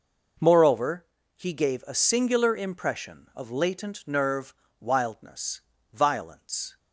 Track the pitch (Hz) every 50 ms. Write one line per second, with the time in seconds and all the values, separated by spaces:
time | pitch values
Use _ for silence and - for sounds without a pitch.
0 | _ _ _ _ _ _ _ _ 160 165 175 170 160 147 123 104 120 143 170 175
1 | _ _ _ _ _ _ _ _ - 185 160 135 156 139 131 120 - - 127 -
2 | - - 226 247 254 240 247 240 240 233 220 196 196 190 180 - - 147 117 -
3 | - - 82 69 - _ _ - 131 113 120 135 165 180 185 185 208 208 202 -
4 | - 147 143 143 139 135 135 135 131 - _ _ _ _ _ _ 104 113 131 131
5 | 123 117 110 _ - - - - - - - - _ _ _ _ _ _ - 110
6 | 147 147 139 110 85 82 76 _ _ - - - - - - _ _ _